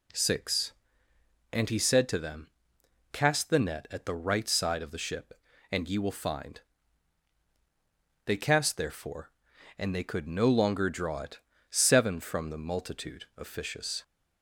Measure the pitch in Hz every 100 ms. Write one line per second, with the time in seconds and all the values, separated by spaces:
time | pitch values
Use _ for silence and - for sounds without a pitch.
0 | _ - - 87 - - - _ _ _
1 | _ _ _ _ _ 113 110 110 - 131
2 | 127 92 78 78 76 _ _ _ _ _
3 | _ - 147 151 - 156 95 78 - 85
4 | - 85 85 101 - - 85 82 80 80
5 | - 87 - - _ _ _ 92 82 101
6 | 98 - 87 71 67 - _ _ _ _
7 | _ _ _ _ _ _ _ _ _ _
8 | _ _ - 104 - 151 143 - 76 -
9 | 73 71 - _ _ _ - - 98 92
10 | 87 95 78 87 120 117 104 98 95 82
11 | 85 73 73 - _ _ _ - - 131
12 | 113 85 - 87 80 78 78 90 - -
13 | - - - - - - - - - -
14 | - _ _ _